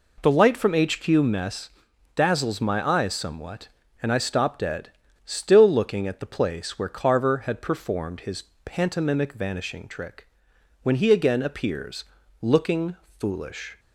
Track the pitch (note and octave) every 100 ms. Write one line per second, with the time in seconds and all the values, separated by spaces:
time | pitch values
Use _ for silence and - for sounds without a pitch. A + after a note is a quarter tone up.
0 | _ - D3+ C#3+ A3+ A#3+ G#3 E3 D#3+ -
1 | - D#3+ C#3 G2+ F#2 - - _ _ _
2 | _ - D#3+ E3+ B2 G#2 G#2+ G2+ C#3 F3
3 | G2+ - E2+ D#2 D#2+ G#2 - _ _ _
4 | A2+ B2 - B2+ C3 - F2+ D2+ - _
5 | _ _ - - - G3 G#3+ C3 G2+ G2+
6 | G2 F#2 - - G2 E2+ - - F#2+ -
7 | C3+ B2+ C3 C3 A#2 G#2+ - D#3 - F2+
8 | E2 F2+ - F#2 - _ - - F3 F3
9 | D3+ C#3+ C#3+ G#2+ F#2+ F#2 - F2 E2 -
10 | E2+ - _ _ _ _ _ _ C3 C3
11 | A3 G#3 D3+ A#2+ C#3 - A2 D2 C2 -
12 | - _ _ _ A2+ D#3 D#3 E3 E3+ F3
13 | _ _ G#2+ F2+ D2+ - - - _